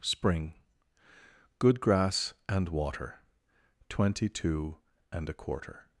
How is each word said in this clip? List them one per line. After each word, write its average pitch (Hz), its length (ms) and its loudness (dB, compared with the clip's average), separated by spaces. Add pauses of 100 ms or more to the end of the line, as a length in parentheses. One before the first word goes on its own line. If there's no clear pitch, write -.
Spring. 80 540 -2 (1040)
Good 127 200 6
grass 95 540 2 (160)
and 95 200 0
water. 73 500 -4 (680)
Twenty 101 600 0
two 78 300 -2 (340)
and 80 180 -6
a 76 40 -10
quarter. - 540 -10 (120)